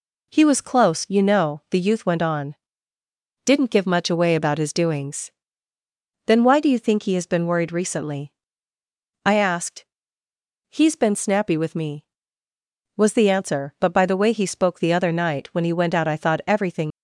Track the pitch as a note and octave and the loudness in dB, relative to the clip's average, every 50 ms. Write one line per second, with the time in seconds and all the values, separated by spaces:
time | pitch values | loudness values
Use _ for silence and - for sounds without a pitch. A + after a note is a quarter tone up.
0 | _ _ _ _ _ _ - D4+ D#4 D4+ C4+ - - - - B3+ A3+ F3+ D#3+ - | _ _ _ _ _ _ 2 2 4 4 4 0 -2 -2 2 2 2 2 2 -2
1 | - _ F#3+ G3+ G3 G3 G#3 G3+ E3+ D3+ D3 D3 _ _ - F#3 F3 G3+ A3+ A3 | -6 _ 0 2 2 4 2 2 2 0 -4 -8 _ _ -4 -2 0 0 -2 0
2 | - F#3 E3+ E3 E3+ D#3+ D#3 D3 C#3+ C#3+ D3+ _ _ _ _ _ _ _ _ _ | 0 -2 -2 0 -2 -2 -2 -4 -6 -10 -12 _ _ _ _ _ _ _ _ _
3 | _ _ _ _ _ _ _ _ _ - C4+ C#4+ C4+ A3+ - G#3 F3+ F#3+ F3+ F3 | _ _ _ _ _ _ _ _ _ 2 2 2 2 0 0 0 0 2 0 0
4 | E3+ - F3 E3 F3 E3+ E3 D#3 D#3+ D3+ D3 D#3 D#3 D3 - F3 E3+ E3 D#3 C#3+ | 0 -2 0 0 2 2 2 0 0 -2 -2 -2 -4 -2 -2 -2 0 0 -2 -4
5 | C#3 C#3+ C#3+ - - - _ _ _ _ _ _ _ _ _ _ _ _ _ _ | -6 -8 -10 -12 -12 -14 _ _ _ _ _ _ _ _ _ _ _ _ _ _
6 | _ _ _ _ _ - A3 A#3 A#3 B3 C4+ D4+ D4+ D4+ B3+ A3+ - - G#3+ G#3 | _ _ _ _ _ 2 2 4 6 4 4 4 4 2 0 2 0 0 0 0
7 | - G3+ F#3 F3+ E3+ _ F3+ E3+ E3+ E3+ F3 E3+ E3+ E3 E3 E3+ F#3 - - E3 | 0 -2 -2 -2 -2 _ -2 -2 0 0 -2 -2 -2 -2 -4 -6 -6 -4 -6 -6
8 | D#3 D3+ C#3+ C#3 D3 C#3+ _ _ _ _ _ _ _ _ _ _ _ _ _ _ | -6 -6 -8 -8 -10 -12 _ _ _ _ _ _ _ _ _ _ _ _ _ _
9 | _ _ _ _ _ G3 G#3 G#3 G#3 F#3 F3 F3 - - _ - _ _ _ _ | _ _ _ _ _ 0 2 2 2 0 -2 -4 -6 -10 _ -16 _ _ _ _
10 | _ _ _ _ _ _ _ _ _ _ _ _ _ _ - - D4+ D#4+ D4+ _ | _ _ _ _ _ _ _ _ _ _ _ _ _ _ 0 2 2 2 2 _
11 | B3 G#3+ G3+ - - - G3 G3+ G#3 - E3 D#3 D#3+ D#3 - E3 D#3+ D3+ D3 D3+ | 0 0 0 -2 -2 -2 -2 -2 0 -2 -2 -2 -2 -4 -6 -6 -6 -6 -8 -12
12 | _ _ _ _ _ _ _ _ _ _ _ _ _ _ _ _ _ _ _ - | _ _ _ _ _ _ _ _ _ _ _ _ _ _ _ _ _ _ _ 0
13 | G#3 G#3 - B3 G#3+ G3 F#3+ F#3+ F#3+ - D#3+ C#3 C#3 D3 _ _ - F3 F3 G3 | 0 2 4 2 2 4 2 0 -2 -4 -4 -4 -4 -8 _ _ -2 0 2 2
14 | F#3 F3+ F#3+ F#3 G3+ A3+ A3+ - G3 F3+ - _ F#3+ F3+ - - - E3 E3+ F3+ | 2 2 2 0 2 0 0 0 -2 -4 -2 _ 0 -2 0 0 -2 0 0 0
15 | F#3 E3+ E3 E3+ F3 E3+ D3 C#3 - - _ F3 E3+ E3+ E3+ F3 F3 E3+ F3+ E3+ | 0 0 -2 -2 -2 -2 -4 -6 -8 -6 _ -4 -2 -2 0 0 -2 0 0 0
16 | D#3+ D#3 D3+ D#3 - E3 D#3+ D#3 - - G#3 G#3 G3+ F3 - - D#3 D3+ - _ | 0 -2 -4 -2 -2 -2 -2 -2 0 -2 0 0 0 -4 -4 -6 -6 -6 -6 _